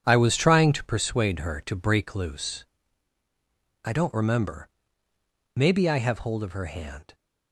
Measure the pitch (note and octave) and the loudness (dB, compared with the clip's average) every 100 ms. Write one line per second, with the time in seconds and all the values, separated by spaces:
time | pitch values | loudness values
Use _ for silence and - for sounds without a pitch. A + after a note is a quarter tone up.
0 | - A#2+ A#2 - D#3+ D#3+ D#3 C#3+ - A2 | 6 6 4 4 4 6 6 2 -4 -4
1 | - B2 G#2 E2+ D#2+ D2 - F#2+ G#2 G#2+ | -2 0 0 -2 -6 -8 -8 -4 0 0
2 | - G2 E2+ C#2+ - - - _ _ _ | 0 -8 -8 -8 -12 -12 -18 _ _ _
3 | _ _ _ _ _ _ _ _ - A2+ | _ _ _ _ _ _ _ _ -4 -2
4 | E3+ A2 A2 A#2 F#2 D#2 - _ _ _ | 0 0 0 0 -2 -6 -16 _ _ _
5 | _ _ _ _ _ - D3+ G3 F3 C#3+ | _ _ _ _ _ 0 2 2 0 0
6 | A#2+ A2 A#2 A2 G#2 F#2 E2+ D#2 D2+ C#2 | -2 -4 -4 -6 -6 -8 -8 -10 -12 -14
7 | - _ _ _ _ | -18 _ _ _ _